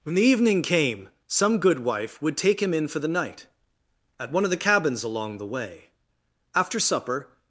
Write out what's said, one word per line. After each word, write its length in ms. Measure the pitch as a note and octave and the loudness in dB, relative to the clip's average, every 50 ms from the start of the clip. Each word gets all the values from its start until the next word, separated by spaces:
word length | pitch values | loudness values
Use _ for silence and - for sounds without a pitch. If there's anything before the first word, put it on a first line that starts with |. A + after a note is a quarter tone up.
| _ | _
When 120 | D3+ E3 | 0 2
the 160 | F#3 A3 B3+ | 4 6 6
evening 320 | C4+ A3 A#3 A3+ G3+ F3+ - | 6 6 6 4 4 2 2
came, 460 | - F3+ E3 D3 B2+ A2 G2 F#2+ - _ _ _ | 2 2 2 2 0 -2 -6 -12 -20 _ _ _
some 320 | _ - - G3 G#3+ A3+ G3+ | _ 0 2 2 2 2 4
good 260 | D#3+ F#3 E3 C3 A#2 | 4 2 2 2 -2
wife 340 | B2 A2+ G#2 A2 A2 - - C#3+ | -4 -4 -4 -6 -8 -8 -4 -4
would 120 | D#3 D3 | -4 -2
take 240 | - - F#3+ G#3 G3+ | 0 0 0 2 2
him 140 | G3+ F#3+ E3 | 0 -2 0
in 140 | D#3+ D#3 | -2 -2
for 100 | C#3+ - | -4 -4
the 100 | D#3 C#3 | -4 -4
night 380 | D#3 E3 F3+ D#3 G#2 - - - _ _ _ _ _ _ _ _ _ _ _ _ _ _ _ | -2 -2 -2 -4 -4 -10 -16 -20 _ _ _ _ _ _ _ _ _ _ _ _ _ _ _
at 120 | B2+ A#2 | -10 -2
one 120 | C#3+ F#3 G3+ | -2 0 0
of 60 | F#3+ | 0
the 80 | F3 | -2
cabins 460 | F3 - G3+ G#3 G3+ D#3 D3 B2 A2 A2+ | 0 2 2 2 2 2 0 -4 -2 -6
along 340 | A2+ A2+ A2+ A2 G#2+ G#2 | -6 -6 -6 -6 -6 -8
the 80 | G2 G#2 | -10 -10
way. 440 | G2+ A2+ B2+ A2+ F#2+ E2+ D#2 - _ _ _ _ _ _ _ _ _ _ _ _ _ - | -8 -6 -8 -8 -8 -12 -18 -20 _ _ _ _ _ _ _ _ _ _ _ _ _ -2
After 240 | F#3 F#3 - - A3+ | -2 -2 -2 -2 -2
supper 520 | - - F3+ B2 - - B2+ C#3 C#3 _ _ _ _ _ | -2 0 -2 -2 -2 -4 -6 -6 -6 _ _ _ _ _